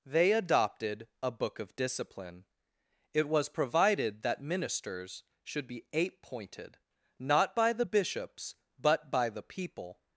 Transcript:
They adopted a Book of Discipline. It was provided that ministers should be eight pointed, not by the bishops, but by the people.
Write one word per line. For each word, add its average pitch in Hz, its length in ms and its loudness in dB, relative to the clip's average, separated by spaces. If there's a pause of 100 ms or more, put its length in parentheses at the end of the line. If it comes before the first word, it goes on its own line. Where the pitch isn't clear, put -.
They 165 260 4
adopted 117 760 2 (140)
a 131 100 0
Book 113 280 -4
of 104 160 -8
Discipline. 95 720 -6 (680)
It 151 160 2
was 151 200 2
provided 143 760 0
that 120 180 -2
ministers 127 840 -6 (200)
should 139 240 -6
be 120 260 -12
eight 170 280 -2
pointed, 101 560 -12 (420)
not 147 360 2
by 226 180 4
the 226 120 0
bishops, 180 760 -2 (220)
but 147 320 2
by 123 200 2
the 104 120 -6
people. 95 600 -10 (160)